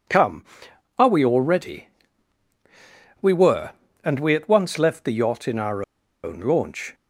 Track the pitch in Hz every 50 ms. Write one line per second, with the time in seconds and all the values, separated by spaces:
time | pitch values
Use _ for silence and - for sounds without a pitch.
0 | _ _ - 190 165 107 80 73 _ _ - - - - _ _ _ _ _ -
1 | 247 262 208 156 135 123 120 127 131 151 180 180 - - 76 - - _ _ _
2 | _ _ _ _ _ _ _ _ _ _ _ _ _ _ _ _ - - - -
3 | _ _ _ _ - 196 185 165 185 160 113 82 78 - - _ _ _ _ _
4 | _ 165 147 131 151 156 151 156 156 - 214 208 185 175 - 156 156 160 151 -
5 | _ 139 113 113 117 113 120 - - 135 113 110 107 104 104 98 101 _ _ _
6 | _ _ _ _ - 85 - 87 92 123 165 156 98 76 - - - - - _
7 | _